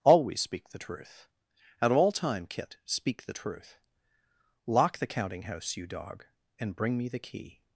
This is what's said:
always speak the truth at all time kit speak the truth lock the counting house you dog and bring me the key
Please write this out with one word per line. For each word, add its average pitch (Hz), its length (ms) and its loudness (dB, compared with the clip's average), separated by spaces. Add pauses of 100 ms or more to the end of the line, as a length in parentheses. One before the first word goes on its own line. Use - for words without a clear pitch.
always 139 380 8
speak - 280 -8
the 82 100 -14
truth - 480 -14 (520)
at 120 120 4
all 160 200 6
time 107 360 -4
kit - 380 -12
speak - 380 -4
the - 100 -10
truth - 440 -10 (880)
lock 127 320 4
the - 80 -2
counting 95 380 -6
house 85 340 -8
you 90 80 -8
dog 90 400 -12 (340)
and 104 160 -4
bring 120 220 0
me 120 100 -4
the 123 120 -6
key - 420 -14 (140)